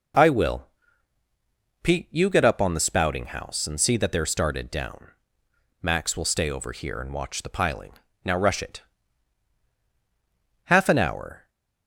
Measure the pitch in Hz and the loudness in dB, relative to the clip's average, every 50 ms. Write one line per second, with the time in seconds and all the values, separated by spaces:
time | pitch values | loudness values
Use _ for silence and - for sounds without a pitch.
0 | _ _ - 139 151 165 139 110 85 67 60 62 - _ _ _ _ _ _ _ | _ _ 4 6 6 6 6 4 2 2 0 -4 -10 _ _ _ _ _ _ _
1 | _ _ _ _ _ _ _ _ _ _ _ _ _ _ _ _ - - 175 175 | _ _ _ _ _ _ _ _ _ _ _ _ _ _ _ _ 0 0 0 0
2 | - _ - 156 180 202 185 165 135 117 - - 101 92 82 78 - - - 95 | -2 _ -2 0 0 4 4 6 6 6 4 4 0 0 0 -2 -2 0 2 2
3 | 82 76 67 65 60 - - - - - - - - 78 76 76 - - 123 104 | 2 2 0 -4 -10 -10 -10 -12 -12 -8 -8 -8 -6 -6 -2 -2 0 0 2 0
4 | 104 92 - 85 78 - - - 87 76 67 67 64 - - 76 65 55 - - | 0 0 0 -2 -2 -2 -2 -2 -2 -2 -2 -4 -8 -6 -6 -8 -8 -8 -12 -16
5 | - - _ _ _ _ _ _ _ _ _ _ _ _ _ _ - 87 82 80 | -20 -20 _ _ _ _ _ _ _ _ _ _ _ _ _ _ -2 -2 -2 -2
6 | - - - - 80 - - - 85 73 69 67 - 62 - - - 71 50 55 | -2 -4 -6 -4 -4 -2 -2 0 -2 -2 -4 -6 -8 -10 -12 -8 -10 -8 -8 -8
7 | 64 67 69 71 67 - - - - - - - 92 82 65 50 50 50 - - | -10 -8 -8 -8 -8 -8 -10 -10 -10 -8 -4 -2 -2 -2 -2 -6 -12 -18 -20 -20
8 | _ _ _ _ _ 98 90 90 98 98 90 - 95 - - - _ _ _ _ | _ _ _ _ _ -4 -2 2 2 2 0 0 -8 -12 -14 -20 _ _ _ _
9 | _ _ _ _ _ _ _ _ _ _ _ _ _ _ _ _ _ _ _ _ | _ _ _ _ _ _ _ _ _ _ _ _ _ _ _ _ _ _ _ _
10 | _ _ _ _ _ _ _ _ _ _ _ _ _ - 175 190 190 - 170 131 | _ _ _ _ _ _ _ _ _ _ _ _ _ 4 4 4 6 4 4 4
11 | 92 65 52 50 50 50 - - _ _ _ _ _ _ _ _ _ | 2 0 -2 -6 -12 -14 -16 -18 _ _ _ _ _ _ _ _ _